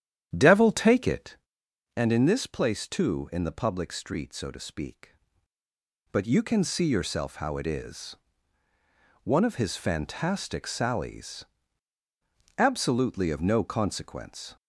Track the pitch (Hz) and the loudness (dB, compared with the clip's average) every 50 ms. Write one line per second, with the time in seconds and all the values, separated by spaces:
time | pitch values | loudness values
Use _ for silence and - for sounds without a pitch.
0 | _ _ _ _ _ _ - 87 120 160 190 202 226 220 - - - 220 240 254 | _ _ _ _ _ _ 2 6 8 8 10 10 8 4 4 4 4 6 6 6
1 | - - 65 - _ - - _ _ _ _ _ _ _ _ _ _ _ _ 117 | 2 -2 -2 -2 _ -20 -20 _ _ _ _ _ _ _ _ _ _ _ _ 0
2 | 120 113 117 117 127 160 220 262 - - - - 165 120 104 - - - - - | 2 2 4 4 6 4 4 0 -2 -8 -4 -2 0 0 0 -4 -8 -8 -2 0
3 | 185 120 82 69 71 76 - 90 87 80 - - - 113 92 90 82 - - - | 0 0 0 -2 -4 -6 -4 -4 -4 -4 -4 -2 -4 -2 -2 -2 -6 -6 -8 -14
4 | - - - 85 69 - - - - 69 65 - - - _ - 76 64 - _ | -10 -6 -6 -6 -6 -8 -10 -10 -10 -10 -10 -12 -16 -12 _ -8 -10 -10 -10 _
5 | - _ _ _ _ _ _ _ _ _ _ _ _ _ _ _ _ _ _ _ | -20 _ _ _ _ _ _ _ _ _ _ _ _ _ _ _ _ _ _ _
6 | _ _ - 104 95 110 135 214 226 - 240 214 170 - - - 180 156 123 92 | _ _ -2 -2 0 2 2 2 2 2 0 0 0 0 0 -2 0 2 2 0
7 | 82 - - 80 71 65 - - 76 78 73 71 71 80 78 65 60 57 - - | -2 -2 -4 -4 -6 -6 -8 -8 -8 -6 -6 -4 -4 -4 -4 -4 -8 -12 -14 -16
8 | - - - _ _ _ _ _ _ _ _ _ _ _ _ _ _ _ _ _ | -16 -16 -18 _ _ _ _ _ _ _ _ _ _ _ _ _ _ _ _ _
9 | _ _ _ _ _ 95 127 160 220 247 - - 113 85 - - - 101 85 78 | _ _ _ _ _ 0 2 2 2 0 0 -2 -2 -2 -4 -4 -2 -2 0 0
10 | 73 - - - - 170 196 185 - - - 76 - - - - 120 117 123 98 | -2 -6 -6 -4 -2 -2 -2 -4 -6 -8 -8 -8 -8 -8 -4 -4 -2 -2 -2 -2
11 | 69 58 53 55 - - - - - _ _ _ _ _ _ _ _ _ _ _ | -4 -6 -10 -14 -16 -16 -16 -18 -18 _ _ _ _ _ _ _ _ _ _ _
12 | _ _ _ _ _ _ _ _ _ _ _ - 214 277 254 - - 160 127 117 | _ _ _ _ _ _ _ _ _ _ _ 2 2 2 2 0 0 0 2 2
13 | 131 110 - 95 92 82 76 69 82 95 110 113 87 - - 113 107 90 - - | 2 0 0 0 0 0 0 0 2 2 2 2 0 0 -2 -2 -2 -2 -2 -6
14 | 78 - - 67 55 - - - - - - _ _ | -12 -10 -12 -12 -12 -12 -16 -16 -16 -16 -18 _ _